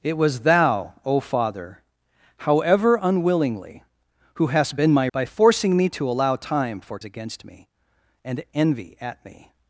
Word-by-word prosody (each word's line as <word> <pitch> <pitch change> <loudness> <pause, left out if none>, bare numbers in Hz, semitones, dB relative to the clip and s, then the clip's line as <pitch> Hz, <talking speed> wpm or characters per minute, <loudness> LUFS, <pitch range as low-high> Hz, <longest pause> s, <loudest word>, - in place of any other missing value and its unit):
It 155 +2 -3
was 150 -6 0
thou, 165 +2 +3
O 135 +1 +1
father, 105 -9 -5 0.5
however 190 +10 +3
unwillingly, 175 - -2 0.5
who 165 - 0
hast 150 -3 0
been 155 +2 +3
my 135 -2 +3
by 130 -1 -2
forcing 215 - +3
me 185 0 +2
to 140 -5 -5
allow 130 +2 0
time 125 - -4
for 100 - -13
against 110 +1 -12
me, - - -23 0.6
and 125 0 -8
envy 145 - -2
at - - -11
me. - - -23
145 Hz, 150 wpm, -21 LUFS, 120-165 Hz, 0.6 s, thou